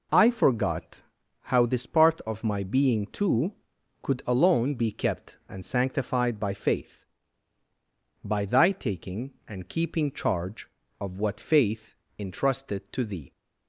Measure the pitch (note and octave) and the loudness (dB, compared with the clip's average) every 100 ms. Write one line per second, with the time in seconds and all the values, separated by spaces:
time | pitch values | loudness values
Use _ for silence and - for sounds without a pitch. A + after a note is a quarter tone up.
0 | _ D#3+ A3+ A#3+ D3 A#2 G2 E2 - - | _ 4 4 4 2 2 -2 -2 -8 -20
1 | _ _ _ _ - B2+ A#2+ B2 - D#3+ | _ _ _ _ -2 2 2 0 0 4
2 | D#3+ - - A2 A2 G2+ F#2+ B2+ C#3 A2+ | 4 2 -8 -4 -2 -2 0 2 2 2
3 | G2+ - G#3 A#2 F3 _ _ _ _ _ | -2 -2 0 0 -2 _ _ _ _ _
4 | - C3 - B2 F3+ C3+ B2+ B2+ A#2 - | -4 -2 0 2 4 2 0 0 -2 0
5 | A2+ F#2 - - - G#2 - B2+ B2+ - | -2 -2 -10 -20 -14 -10 -4 0 0 -2
6 | - B2+ B2 G#2+ G#2 G#2 - F#2 - - | -2 -2 0 -2 -4 -2 0 -2 -4 -20
7 | _ _ _ _ _ _ _ _ _ _ | _ _ _ _ _ _ _ _ _ _
8 | _ _ G2+ G#2 G2+ B2 E3+ F#3+ A#2+ F#2 | _ _ -4 -4 0 2 2 0 -4 -4
9 | - F#2+ C3+ _ - G2 - D#3+ E3 E3 | -6 -6 -8 _ -12 -10 -6 -2 -2 0
10 | D3 - B2 F2+ F#2 A2 - _ _ _ | -2 -2 -2 0 -4 -8 -18 _ _ _
11 | G2 F#2 G#2 - - D#3 A2 A2+ - _ | -8 -2 -4 -4 2 4 4 -2 -10 _
12 | _ - G2+ - C#3 B2+ - G2 _ - | _ -8 -8 -2 -2 -2 -4 -6 _ -4
13 | A2+ F#2 D#2+ _ _ _ | -4 -4 -8 _ _ _